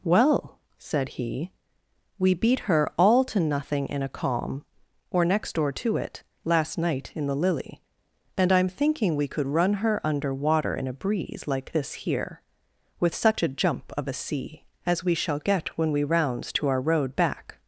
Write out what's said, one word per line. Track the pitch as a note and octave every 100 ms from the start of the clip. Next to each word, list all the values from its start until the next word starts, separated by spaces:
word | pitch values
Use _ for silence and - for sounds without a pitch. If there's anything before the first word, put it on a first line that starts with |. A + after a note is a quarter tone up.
"Well," | E3+ F#3 C#4 B3+ - _ _ _
said | - D3+ C3
he, | - A#2 A#2+ F3 _ _ _ _ _ _ _
"we | F#3
beat | F3+ A3+ B3+
her | - D#3+ D3 -
all | F#3+ B3
to | C4 G3+
nothing | D#3+ C#3+ - C#3+ C#3
in | C#3+
a | C#3
calm, | - D3 A#2+ - C3+ - _ _ _ _
or | F3+
next | E3+ G#3 -
door | - D3
to | C#3 A#3 D#3+
it, | - - _ _
last | E3 E3+ D#3 -
night | E3+ C3+ -
in | - C#3+
the |
Lily, | C#3 F#3 D#3+ - - _ _ _ _ _
and | - F#3
I'm | F#3 F#3
thinking | - D4+ D4+ F#3+
we | D3 C#3+
could | -
run | C3+ D3+ F#3
her | G3+ A3 G#3+
under | D#3 D3 C#3
water | C3+ D3 D#3 G2+
in | - C3
a |
breeze | C3 F#3+ G#3 - -
like | - C3+ -
this | D#3+ C#3
here, | - - B2+ - - _ _ _ _ _ _
with | E3+
such | - A3 G#3+
a | D#3+
jump | C3+ F3 C3+ - -
of | D3
a |
sea | E3 - C#3+ C#3+ D#3 _ _ -
as | F3
we | F3+
shall | E3+ - D3+
get | - G3 - -
when | D#3+
we | D3
rounds | C#3+ E3 D3 A#2+ -
to | - C#3
our | C3
road | C#3 D#3+ C3+ C3+
back. | E3 C3 - -